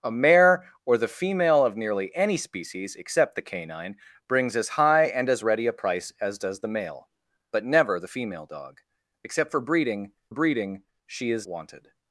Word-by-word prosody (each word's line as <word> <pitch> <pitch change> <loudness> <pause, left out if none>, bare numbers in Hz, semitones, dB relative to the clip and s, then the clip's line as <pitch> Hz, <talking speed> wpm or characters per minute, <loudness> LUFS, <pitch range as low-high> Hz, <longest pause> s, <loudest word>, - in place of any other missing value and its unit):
A - - -4
mare 175 +8 +7 0.2
or 120 - +4
the 115 - -1
female 175 -4 +3
of 110 -3 -2
nearly 105 -4 -4
any 195 +1 +1
species 95 - -9
except - - 0
the - - -4
canine 85 +4 -10 0.3
brings 130 -2 +1
as 115 - -1
high 155 +1 +5
and 130 -4 -2
as 125 -5 +1
ready 115 +1 +1
a 120 - +1
price 90 0 -4
as 100 0 -4
does 95 -1 -6
the - - -7
male. 110 -1 -7 0.4
But - - -2
never - - +3
the 95 - -13
female 100 -7 -8
dog. - - -16 0.4
Except - - -2
for - - 0
breeding 115 -11 -2
breeding, 110 -11 -2 0.2
she 120 -2 -5
is 110 -3 -5
wanted. 80 -3 -14
115 Hz, 180 wpm, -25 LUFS, 100-150 Hz, 0.4 s, mare